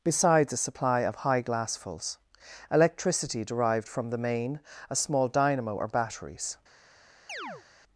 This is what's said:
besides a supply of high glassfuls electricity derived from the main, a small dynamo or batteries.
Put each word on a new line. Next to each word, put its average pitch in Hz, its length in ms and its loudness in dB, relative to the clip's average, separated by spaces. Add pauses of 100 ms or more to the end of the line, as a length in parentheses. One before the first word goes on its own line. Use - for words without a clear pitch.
besides 160 480 6
a 120 60 -4
supply 127 440 0
of 107 160 -2
high 131 260 2
glassfuls 113 720 -6 (540)
electricity 156 760 2
derived 113 420 0
from 117 220 -6
the 120 80 -2
main, 120 420 -2 (300)
a 135 60 -6
small 135 320 2
dynamo 131 480 0
or 107 160 -4
batteries. 110 720 -4 (1400)